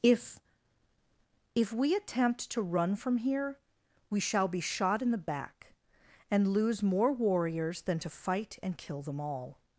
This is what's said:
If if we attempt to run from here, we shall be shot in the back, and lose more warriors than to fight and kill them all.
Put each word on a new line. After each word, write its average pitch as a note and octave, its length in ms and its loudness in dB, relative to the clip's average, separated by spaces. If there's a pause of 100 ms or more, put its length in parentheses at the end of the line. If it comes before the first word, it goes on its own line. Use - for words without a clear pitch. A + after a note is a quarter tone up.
If - 360 4 (1120)
if A#3 180 2
we C4 220 2
attempt B3 580 0
to A#3+ 100 -2
run F3 340 0
from B3 220 0
here, C#4 420 -2 (500)
we G#3 100 0
shall F#3+ 280 0
be F3+ 120 -2
shot G3+ 440 0
in A#3+ 80 2
the G3+ 160 -4
back, - 480 -8 (560)
and G3+ 160 4
lose G#3+ 340 2
more G#3 320 2
warriors E3+ 720 0
than E3 160 0
to D#3+ 120 -6
fight F#3+ 540 -6
and F3+ 140 -4
kill C#3+ 240 -10
them C#3+ 180 -6
all. C3 400 -8 (180)